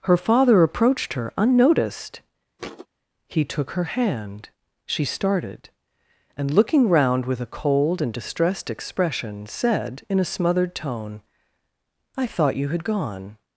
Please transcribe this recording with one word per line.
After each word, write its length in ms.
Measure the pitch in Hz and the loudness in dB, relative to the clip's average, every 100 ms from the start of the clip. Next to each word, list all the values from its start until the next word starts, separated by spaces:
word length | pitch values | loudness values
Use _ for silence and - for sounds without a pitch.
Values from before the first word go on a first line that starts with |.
Her 120 | - 180 | 4 2
father 460 | - 240 262 202 | 4 4 6 6
approached 500 | 165 - 233 262 - | 4 4 2 2 -4
her 180 | 131 113 - | -6 -6 0
unnoticed; 840 | 220 247 262 302 113 - - - _ _ _ _ - - - _ _ _ _ | 2 6 6 4 0 -6 -14 -18 _ _ _ _ -14 -14 -20 _ _ _ _
he 160 | 156 | -2
took 280 | 147 - 135 | -2 -4 -4
her 140 | 180 | -4
hand; 640 | 165 - 233 120 104 98 - _ _ _ | -4 -2 0 -2 -6 -12 -16 _ _ _
she 200 | - - | -8 -4
started, 680 | 143 - 190 196 110 104 - _ _ _ _ _ _ - | -4 -2 0 0 -2 -12 -18 _ _ _ _ _ _ -4
and 160 | 139 | 2
looking 360 | 156 220 302 226 | 2 4 4 4
round 360 | 165 131 127 | 4 4 2
with 160 | 123 123 | 0 -4
a 60 | 123 | -4
cold 560 | - 147 139 147 175 | -4 0 2 2 0
and 100 | 135 | -2
distressed 560 | 113 - - 170 190 - | -4 -8 0 0 0 -8
expression, 760 | 113 - - 170 - 113 104 104 | -8 -6 -2 -2 -2 -8 -10 -10
said, 580 | - 240 170 113 131 _ | -2 0 0 -2 -10 _
in 100 | 190 | 0
a 60 | |
smothered 500 | 180 - 170 180 180 | 0 0 0 2 -2
tone, 480 | - 151 120 107 104 _ _ _ _ _ _ _ _ _ | -4 -6 -6 -6 -10 _ _ _ _ _ _ _ _ _
"I 120 | - 262 | -6 -4
thought 280 | - 143 | 0 0
you 140 | 127 139 | 0 -4
had 140 | 165 | -4
gone." 560 | 170 214 131 95 95 110 _ | -2 -2 -2 -6 -10 -16 _